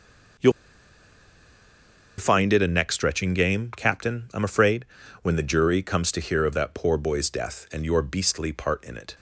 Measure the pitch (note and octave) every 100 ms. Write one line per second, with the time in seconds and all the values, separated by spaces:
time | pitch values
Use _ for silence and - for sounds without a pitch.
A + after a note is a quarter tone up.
0 | _ - - _ B2+ - - - - -
1 | - - - _ - _ _ _ - _
2 | _ - - G2 G2+ G#2 F#2 E2+ E2 -
3 | E2 D#2 F#2 F2+ F2+ G2+ A#2+ - A2+ -
4 | A#2 A#2+ A#2 - G#2 - G#2 A2+ - -
5 | - - F2+ E2 D2 D#2+ D#2+ F2+ - F2+
6 | F2 - - E2+ D#2 D2 C#2+ - F2 D#2
7 | D2+ D2 C2+ B1+ A#1 - - D#2 D#2+ E2+
8 | C#2+ F2+ F#2+ - D#2+ D2+ - D2+ A#1+ A#1
9 | G#1+ -